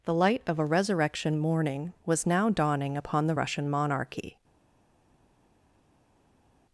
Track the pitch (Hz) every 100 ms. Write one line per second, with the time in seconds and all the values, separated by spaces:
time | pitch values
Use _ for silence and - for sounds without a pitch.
0 | - 165 185 247 - 160 151 165 196 180
1 | 151 - 160 151 156 165 156 135 170 -
2 | - 165 175 175 220 190 151 143 139 143
3 | - 151 151 151 127 - 143 143 147 135
4 | 131 - - - _ _ _ _ _ _
5 | _ _ _ _ _ _ _ _ _ _
6 | _ _ _ _ _ _ _